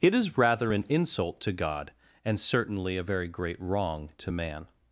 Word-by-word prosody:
It 180 +6 +8
is 220 - +2
rather 115 -2 +5
an 105 0 +1
insult 155 - +1
to 105 - 0
God 75 -5 -3 0.3
and 105 -2 0
certainly 100 -7 +1
a 90 - -2
very 90 -2 -1
great 85 0 -5
wrong 90 -6 -2
to 95 - -6
man. 80 -3 -5
95 Hz, 185 wpm, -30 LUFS, 85-115 Hz, 0.3 s, It